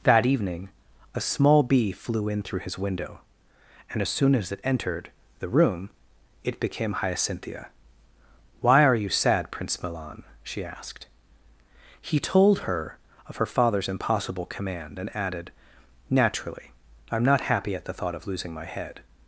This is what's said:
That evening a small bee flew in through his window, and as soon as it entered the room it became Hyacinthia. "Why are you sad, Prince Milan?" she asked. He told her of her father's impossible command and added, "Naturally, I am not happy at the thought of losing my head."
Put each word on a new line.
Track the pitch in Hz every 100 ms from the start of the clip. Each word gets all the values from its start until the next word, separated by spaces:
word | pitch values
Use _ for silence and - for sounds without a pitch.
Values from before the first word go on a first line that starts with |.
That | - 117
evening | 120 135 98 85 98 _ _ _ -
a | -
small | - - 143 151
bee | 127 135 107
flew | 92 - 113 104
in | 104
through | - 92
his | 92 -
window, | 98 90 - - _ _ _ _ _ - -
and | 110
as | 98
soon | - 135
as | 131 92
it | 101
entered | 135 127 95 85 - _ _ _
the | 90
room | 123 151 87 98 _ _ _ _ _
it | - -
became | 110 - 110
Hyacinthia. | 101 95 90 - 90 - 87 - _ - _ _ _ _ _ _ _
"Why | 120 139 143
are | 120
you | 98
sad, | - 127 98 82
Prince | - 90 -
Milan?" | 87 82 78 - - -
she | - 104
asked. | 87 - - - - _ _ _ _ _ _ - - -
He | - 147
told | - 190 202 202
her | - 87 80 - _ _ -
of | -
her | 117
father's | - 120 104 95
impossible | 95 - 107 - 95 87
command | - 98 87 76 82
and | 101
added, | 104 95 90 85 - _ - _ _ _
"Naturally, | 131 113 - - - - - _ - -
I | 113
am | 123
not | 139 -
happy | 110 104 92
at |
the | -
thought | 85 92
of | 85
losing | 101 92 87
my | 80 82
head." | - 80 - _ _